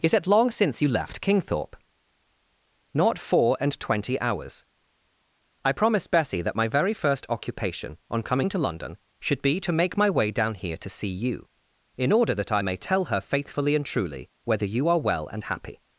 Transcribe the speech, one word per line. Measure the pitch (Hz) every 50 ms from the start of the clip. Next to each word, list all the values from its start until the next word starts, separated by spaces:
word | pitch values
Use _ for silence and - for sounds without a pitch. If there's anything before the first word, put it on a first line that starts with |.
'Is | - 160 -
it | 202 165
long | 185 202 214 240 247
since | - - 208 156 120 -
you | 147
left | 143 120 92 80 - - -
Kingthorpe?' | - 190 202 196 - - - 76 71 _ - - _ _ _ _ _ _ _ _ _ _ _ _ _ _ _ _ _ _ _ _ _ _ -
'Not | 139 175 220 226 -
four | - - 185 160 123 117 131 -
and | 139 143 - -
twenty | - - 113 107 101 - 127 -
hours. | - 120 104 80 69 69 - - - _ _ _ _ _ _ _ _ _ _ _ _ _ _ _ _ _ _ _ _
I | 135
promised | 139 - 208 233 220 196 - -
Bessie | - 170 147 - - 87
that | 85 98 -
my | - 113
very | 113 127 139 170 202 220
first | - - 147 139 131 -
occupation | - 120 107 - - - - - 95 85 - - 64 80 _ _ _
on | - 113
coming | 110 - 135 135 - 196
to | -
London | 185 143 90 82 80 - 65 85 _ _ _ _ _
should | - - 143 -
be | - 139 143 190
to | - - 165
make | 160 175 180 -
my | 202 208 208
way | 175 139 110 107
down | 107 - 110 113 107
here | 92 - 87 80
to | - -
see | - - - - 98
you, | 92 92 113 127 101 - - _ _ _ _ _ _ _ _ _ _
in | - 127 131 196
order | 233 240 - 214
that | 185 - -
I | 113 104
may | 98 98 92
tell | 90 - - 190 196 185
her | - 117 98
faithfully | - - - 143 139 - - 147 143 147 147
and | 151 143
truly | - - 131 95 78 71 65 65 _ _ _ _
whether | 117 110 104 107
you | 98 104 120 143
are | 165 170 165
well | 127 110 87 80 78
and | - - 107 -
happy. | - 90 - - - - _ _ _ _